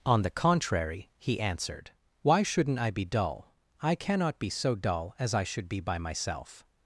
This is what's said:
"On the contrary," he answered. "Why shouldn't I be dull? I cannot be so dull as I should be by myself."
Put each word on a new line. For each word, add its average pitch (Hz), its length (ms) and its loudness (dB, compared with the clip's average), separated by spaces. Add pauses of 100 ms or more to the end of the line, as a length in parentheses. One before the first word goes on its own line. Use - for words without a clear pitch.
"On 117 180 6
the 90 80 0
contrary," 95 840 0
he - 220 -2
answered. 90 520 -6 (300)
"Why 170 220 4
shouldn't 143 360 0
I 117 100 2
be 98 160 -2
dull? 87 480 0 (280)
I 160 140 2
cannot 180 440 0
be 101 100 -2
so 127 260 0
dull 90 440 -2
as 120 140 -2
I 101 100 2
should 92 260 -6
be 98 100 -2
by 90 180 -4
myself." 82 680 -6 (200)